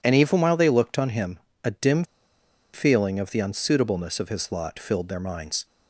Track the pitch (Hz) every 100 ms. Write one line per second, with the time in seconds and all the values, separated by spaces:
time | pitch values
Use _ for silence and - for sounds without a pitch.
0 | 123 135 147 185 165 170 165 120 117 -
1 | 135 110 92 90 _ _ 120 107 135 151
2 | 175 _ _ _ _ _ _ - 147 117
3 | 101 98 98 113 98 - - 147 113 92
4 | 85 - 92 104 - 87 80 - - 95
5 | 90 92 92 85 80 - - _